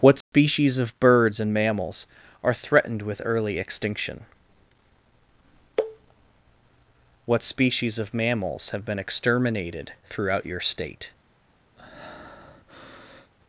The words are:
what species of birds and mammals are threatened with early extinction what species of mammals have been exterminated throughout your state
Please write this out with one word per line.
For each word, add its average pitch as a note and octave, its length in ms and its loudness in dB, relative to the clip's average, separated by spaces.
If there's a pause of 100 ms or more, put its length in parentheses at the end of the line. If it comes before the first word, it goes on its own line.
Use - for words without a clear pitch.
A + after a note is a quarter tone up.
what C3+ 160 8
species C#3+ 600 2
of A#2 200 -4
birds A#2+ 400 6
and G#2+ 140 0
mammals G#2 540 -2 (360)
are B2 120 2
threatened A#2 480 0
with G#2 200 -8
early G#2+ 360 -2
extinction - 640 -4 (3000)
what A#2 160 2
species B2 560 0
of G#2 120 -6
mammals A2+ 600 -2
have G#2 120 -6
been G#2+ 140 -4
exterminated G#2+ 920 -2 (180)
throughout G2 380 -2
your F2+ 120 -6
state - 520 -6 (2250)